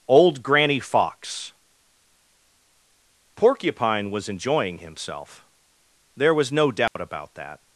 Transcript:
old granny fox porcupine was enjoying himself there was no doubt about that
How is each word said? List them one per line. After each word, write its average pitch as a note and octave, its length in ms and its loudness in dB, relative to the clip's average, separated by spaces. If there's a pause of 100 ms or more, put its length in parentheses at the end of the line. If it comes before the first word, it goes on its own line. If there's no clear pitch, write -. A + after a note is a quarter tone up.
old D3 340 6
granny C#3+ 380 2
fox - 720 -4 (1800)
porcupine A#2 720 0
was G2+ 180 -6
enjoying G2+ 520 -4
himself D#2 680 -16 (680)
there D#3 200 2
was C#3 180 -2
no D3+ 180 2
doubt A2+ 300 -4
about D#2 340 -12
that D2 260 -16 (160)